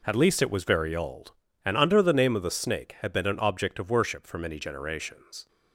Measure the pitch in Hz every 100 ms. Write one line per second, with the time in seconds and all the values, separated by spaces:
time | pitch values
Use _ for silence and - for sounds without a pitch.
0 | - 107 180 - 131 98 90 87 80 82
1 | 76 64 - _ _ _ 98 107 147 208
2 | 180 143 131 110 87 - - 87 - -
3 | 101 92 92 90 107 92 95 - 95 120
4 | 107 85 - 85 82 78 78 69 73 78
5 | - - _ - - _ _